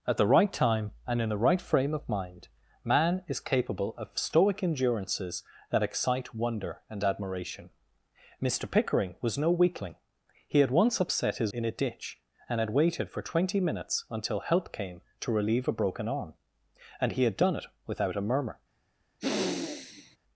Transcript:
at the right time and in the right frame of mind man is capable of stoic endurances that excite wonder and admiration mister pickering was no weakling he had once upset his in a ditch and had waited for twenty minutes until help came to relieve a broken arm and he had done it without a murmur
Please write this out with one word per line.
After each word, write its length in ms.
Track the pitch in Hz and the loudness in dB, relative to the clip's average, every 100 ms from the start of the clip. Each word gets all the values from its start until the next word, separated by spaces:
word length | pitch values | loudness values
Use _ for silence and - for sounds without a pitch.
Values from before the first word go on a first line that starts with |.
| - | -2
at 100 | 117 | 0
the 100 | 104 | 4
right 240 | 143 202 | 6 4
time 400 | - 123 110 104 - | 2 0 0 -2 -8
and 160 | - 120 | -4 -2
in 80 | 113 | 0
the 80 | 104 | 2
right 240 | 120 185 | 4 2
frame 320 | - 143 139 | 2 2 2
of 160 | 156 - | -2 -2
mind 380 | 104 92 90 - _ _ _ | -4 -4 -10 -20 _ _ _
man 400 | 113 131 165 180 - | 0 2 2 0 -4
is 120 | 135 | -6
capable 540 | - 131 123 104 104 - | 0 0 0 -2 -4 -4
of 200 | 117 - | -8 -6
stoic 460 | - 156 202 196 | 0 2 2 0
endurances 800 | 180 139 127 113 95 - 92 - _ - _ | -2 2 0 0 -2 -6 -6 -8 _ -20 _
that 140 | 113 | 0
excite 520 | 104 - - 127 - | 0 0 0 -2 -4
wonder 460 | 110 117 110 95 80 _ | -4 -2 -2 -4 -8 _
and 140 | 107 | -2
admiration 640 | 98 98 98 92 87 - 90 _ _ _ _ _ - _ | 0 0 -4 -4 -6 -12 -16 _ _ _ _ _ -20 _
mister 260 | 131 - - | -4 -2 2
pickering 500 | - - 131 92 - | 2 4 0 0 -2
was 180 | 120 131 | -4 0
no 140 | 156 | 0
weakling 440 | 175 180 - 92 80 _ _ _ _ _ | 4 2 2 -10 -12 _ _ _ _ _
he 120 | 143 | 4
had 120 | 131 | 4
once 300 | 135 240 - | 4 4 2
upset 360 | 175 - 117 - | -2 0 0 0
his 160 | 110 | -2
in 100 | 120 | 0
a 80 | 113 | -2
ditch 500 | - 135 - - - _ _ - | -2 -4 -4 -14 -14 _ _ -4
and 100 | 117 | -2
had 120 | 110 | 2
waited 380 | 117 170 - 101 | 4 2 2 -4
for 120 | - | -4
twenty 400 | - 165 185 196 | -2 0 2 2
minutes 420 | 180 113 - - - | 0 -2 -4 -6 -4
until 300 | 117 - 104 | -6 -2 -4
help 320 | - 175 - | 0 -2 0
came 280 | - 95 90 _ _ | -8 -8 -10 _ _
to 100 | - | -2
relieve 380 | 110 104 120 123 | 0 2 2 0
a 100 | 113 | 0
broken 300 | 101 - 107 | -2 0 -4
arm 240 | 135 110 - _ _ _ _ - - | -4 -6 -14 _ _ _ _ -20 -4
and 140 | 120 | -2
he 100 | 98 | 2
had 140 | 123 98 | 0 4
done 180 | 190 | 2
it 120 | 131 - _ - | 2 -8 _ -8
without 300 | 107 98 101 | -2 0 0
a 40 | |
murmur 380 | 101 135 123 - _ _ _ _ _ _ - 208 190 - - 277 - - - _ _ | 0 0 -2 -10 _ _ _ _ _ _ -4 -2 -2 -2 -6 -10 -14 -20 -20 _ _